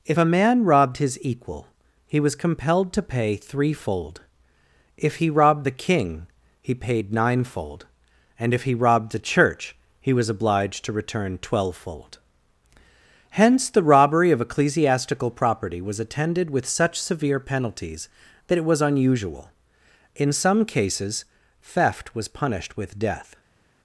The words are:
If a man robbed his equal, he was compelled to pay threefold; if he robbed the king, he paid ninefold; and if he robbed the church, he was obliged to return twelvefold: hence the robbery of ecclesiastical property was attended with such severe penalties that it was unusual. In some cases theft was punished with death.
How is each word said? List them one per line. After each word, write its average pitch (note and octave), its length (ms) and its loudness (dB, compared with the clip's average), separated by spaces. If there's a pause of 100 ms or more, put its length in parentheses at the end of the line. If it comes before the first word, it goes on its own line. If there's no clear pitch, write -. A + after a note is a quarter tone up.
If D#3+ 140 0
a E3 80 4
man G#3 400 4
robbed C#3 340 4
his C3+ 240 -2
equal, A#2 500 -8 (340)
he D3+ 140 0
was C#3+ 160 0
compelled E3+ 560 0
to G3 100 -2
pay A2+ 320 -2
threefold; G#2 880 -4 (760)
if D3+ 200 -2
he E3 120 0
robbed D3+ 380 4
the C3 140 -4
king, E2+ 480 -2 (340)
he B2+ 140 -4
paid A2 400 -4
ninefold; A2+ 720 -2 (520)
and A#2 140 0
if A#2+ 120 -2
he B2 200 -2
robbed A2+ 280 2
the - 60 -6
church, - 560 0 (240)
he C3 140 -2
was A#2+ 160 0
obliged G2+ 560 0
to A2+ 80 -6
return G#2 460 -6
twelvefold: - 800 -6 (1120)
hence A#3+ 400 4
the E3+ 180 2
robbery D3 420 6
of B2 100 4
ecclesiastical C3 920 0
property G#2 500 -2
was G2+ 180 -8
attended D#3+ 520 -4
with C3 180 -2
such - 320 -2
severe C#3+ 400 -2
penalties A2 680 -8 (380)
that F3 100 2
it D#3+ 80 -2
was D#3 160 2
unusual. C3 720 0 (600)
In C#3+ 160 0
some G3+ 360 2
cases G2+ 580 -4 (380)
theft - 520 -2
was A2 140 -8
punished A2+ 480 -6
with G2+ 220 -10
death. G2+ 360 -4 (500)